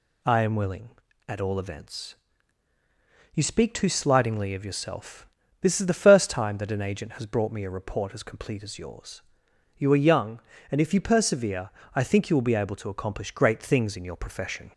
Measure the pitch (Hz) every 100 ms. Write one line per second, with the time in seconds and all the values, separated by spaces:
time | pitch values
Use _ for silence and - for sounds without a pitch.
0 | _ _ - 117 110 107 98 92 113 _
1 | _ _ - 101 98 95 95 76 - -
2 | - - _ _ _ _ _ _ _ _
3 | _ _ _ - 147 - 226 - 190 -
4 | 143 131 117 107 98 95 101 87 - 90
5 | - - - _ _ _ 185 - 185 170
6 | 202 196 - - 107 104 104 104 101 104
7 | 104 - 107 120 107 110 95 92 - -
8 | 98 107 - 101 - 104 104 - 76 57
9 | - - _ _ _ _ _ _ 139 143
10 | 147 156 107 113 _ - - 139 151 196
11 | - 226 - 143 113 92 95 - - -
12 | - 214 - 151 120 110 101 101 - 98
13 | 107 98 101 - 123 110 - 139 110 95
14 | 90 85 101 - 92 - 101